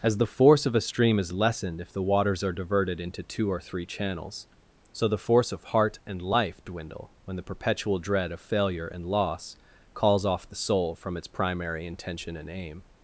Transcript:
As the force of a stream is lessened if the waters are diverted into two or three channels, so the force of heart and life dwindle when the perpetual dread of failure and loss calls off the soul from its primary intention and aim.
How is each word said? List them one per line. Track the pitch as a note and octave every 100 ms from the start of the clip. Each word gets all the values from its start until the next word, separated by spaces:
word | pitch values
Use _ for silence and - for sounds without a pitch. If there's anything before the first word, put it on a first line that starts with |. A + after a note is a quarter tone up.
As | A#2 G#2
the |
force | A#2 - C3+ D3+
of | C3+
a | A2+
stream | - - A#2 G#2+
is | E2+
lessened | F2+ G#2+ - F#2 E2
if | E2+
the | G2
waters | F#2+ G2+ G2+ F#2
are | G2
diverted | F2+ F2+ G2+ F#2 E2+
into | F2 -
two | - - G#2+
or | F2+
three | - F#2
channels, | F2 - G2+ F2+ G2 - - _ _ _ _
so | - A2+
the | G#2
force | - A#2 A#2+
of | F#2+
heart | - A2 G#2+ - -
and | F#2
life | F2+ A#2 G2 -
dwindle | - F2 D#2+ - - _ -
when | F#2
the |
perpetual | - F#2+ A#2+ G#2+ G#2+ F#2+
dread | F2 G2 F2
of | E2+
failure | - G#2+ G2 F2 E2
and | F2
loss | F2 G#2 F2+ E2 - - _ - _
calls | - G#2+ G2+
off | G2 F2+ -
the | G2+
soul | - G2 E2+ D#2+
from | G2 F2
its | -
primary | - F#2 F2+ E2+ D#2+ E2+
intention | E2 - E2+ - E2
and | D#2
aim. | F#2 E2+ D#2+ - _